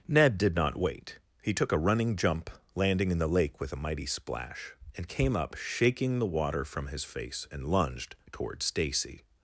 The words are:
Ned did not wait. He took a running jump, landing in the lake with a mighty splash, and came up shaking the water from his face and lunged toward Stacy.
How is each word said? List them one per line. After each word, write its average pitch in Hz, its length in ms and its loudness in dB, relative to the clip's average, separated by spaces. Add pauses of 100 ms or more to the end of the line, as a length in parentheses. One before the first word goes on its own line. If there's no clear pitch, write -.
Ned 147 300 6
did 90 180 4
not 78 220 2
wait. - 420 -4 (220)
He 107 120 -2
took - 180 0
a 95 60 2
running 110 380 2
jump, 82 340 0 (260)
landing 95 360 2
in 85 60 2
the 82 100 2
lake 82 320 2
with 80 120 -6
a - 60 -6
mighty 73 280 -4
splash, - 680 -8 (220)
and 90 120 -8
came 135 280 2
up 82 200 -2
shaking 127 640 0
the 117 60 2
water 78 400 0
from 71 220 -6
his 69 160 -6
face - 480 -8
and 69 160 -6
lunged 73 480 0 (160)
toward - 300 -8
Stacy. - 600 -2 (220)